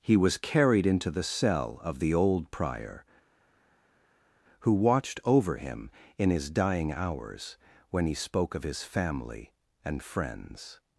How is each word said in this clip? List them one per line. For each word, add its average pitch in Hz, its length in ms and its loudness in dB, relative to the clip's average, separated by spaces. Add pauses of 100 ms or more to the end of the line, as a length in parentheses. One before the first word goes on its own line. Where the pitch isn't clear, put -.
He 110 140 6
was 92 220 4
carried 123 480 4
into 95 240 2
the 82 120 -4
cell 71 600 -2
of 76 160 -6
the 80 140 2
old 90 360 2
prior, 55 560 -6 (1600)
who 117 100 2
watched 117 540 2
over 113 320 2
him 57 340 -12 (260)
in 95 140 2
his 73 180 0
dying 85 440 0
hours 65 640 -8 (340)
when 87 160 0
he 76 80 0
spoke - 400 -4
of 80 80 -6
his 73 200 -6
family 62 720 -6 (300)
and 73 180 -6
friends. 53 840 -10 (180)